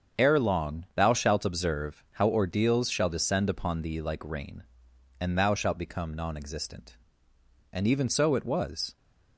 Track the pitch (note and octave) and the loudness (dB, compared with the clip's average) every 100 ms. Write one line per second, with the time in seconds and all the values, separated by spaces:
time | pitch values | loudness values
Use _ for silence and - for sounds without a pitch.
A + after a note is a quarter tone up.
0 | _ - C3+ D3+ A2+ F2 D2+ D#2+ F2 - | _ 2 4 6 4 2 0 -6 -6 4
1 | G2+ A#2+ A2 G#2 G2+ E2+ F2 D2 D2 - | 4 6 4 4 2 0 -2 -2 -4 -10
2 | _ - G#2 A2 F#2 G#2 A2+ A#2+ A#2+ - | _ 0 2 2 0 2 2 2 0 -2
3 | F#2 D#2+ - F#2+ G2 F2+ F2+ E2 D#2+ D#2+ | -2 0 0 0 0 -2 -2 -2 -4 -4
4 | D#2 D#2 D2+ D2+ C#2 E2+ - - - - | -4 -6 -6 -8 -8 -14 -18 -20 -20 -20
5 | _ - F2+ F2+ G2+ G2+ G2 E2+ E2+ - | _ -6 -2 2 2 2 -2 -2 -6 -6
6 | E2 D#2+ E2 D2+ D2 D#2 - - - - | -6 -6 -6 -6 -8 -10 -10 -12 -18 -20
7 | _ _ _ _ _ _ _ - G#2 C3+ | _ _ _ _ _ _ _ -2 0 2
8 | B2+ - D#3 B2+ - D#3+ D2+ - - _ | 0 2 2 2 0 -4 -4 -6 -10 _
9 | _ _ _ | _ _ _